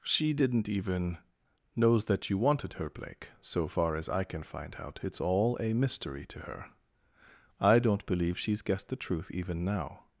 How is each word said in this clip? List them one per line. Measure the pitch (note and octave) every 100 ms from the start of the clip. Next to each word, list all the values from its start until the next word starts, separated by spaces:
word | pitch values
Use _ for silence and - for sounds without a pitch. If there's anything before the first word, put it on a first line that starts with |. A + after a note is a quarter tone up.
"She | - - D#3
didn't | C#3+ C3+ A#2+ G#2
even | G2+ G2 F#2 F2 E2+ _ _ _ _ _
knows | - A2+ A#2
that | - G2 -
you | G2
wanted | B2+ C#3+ -
her, | - D#2
Blake, | - - - - -
so | - F2 D#2
far | - E2
as | D#2 C#2
I | F#2
can | F#2+ D#2+
find | - D2 D2+
out. | - - -
It's | G2 -
all | F2 F#2 A2+ -
a | A2+
mystery | A2+ C3 - - C#2 -
to | -
her. | - - - _ _ _ _ _ - - _ _
I | G2+ A#2
don't | A#2 G2+
believe | - F2+ E2+ F2
she's | - G#2
guessed | - G2 -
the |
truth | - - E2 -
even | F2+ F2+ E2+
now. | F2+ G#2 D2 - _ _